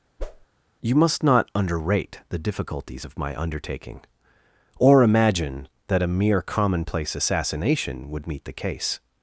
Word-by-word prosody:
You 120 +3 0
must 160 +1 +4
not 125 -6 +5
underrate 90 -1 -1
the 85 - -4
difficulties 75 -7 -7
of 75 - -14
my - - -5
undertaking, 75 -1 -7 0.7
or 135 +1 +8
imagine 95 - +2 0.2
that 95 -2 +2
a - - +1
mere 95 +2 +2
commonplace 85 -6 -2
assassination 65 +1 -1
would 75 +2 -8
meet 70 -4 -8
the - - -11
case. - - -4
90 Hz, 130 wpm, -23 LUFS, 75-110 Hz, 0.7 s, or